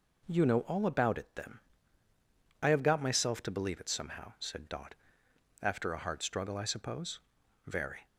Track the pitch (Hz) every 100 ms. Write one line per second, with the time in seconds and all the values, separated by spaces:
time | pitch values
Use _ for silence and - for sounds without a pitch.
0 | _ _ - 170 143 117 - 180 208 131
1 | 117 101 - - - - _ _ _ _
2 | _ _ _ _ _ _ 139 151 143 156
3 | 135 - 123 113 - 98 98 85 - -
4 | - - - - - 80 76 71 69 -
5 | _ _ _ _ _ _ 107 - 92 82
6 | 90 82 - 95 95 101 104 110 - 123
7 | 175 - _ _ _ _ - 90 71 -
8 | -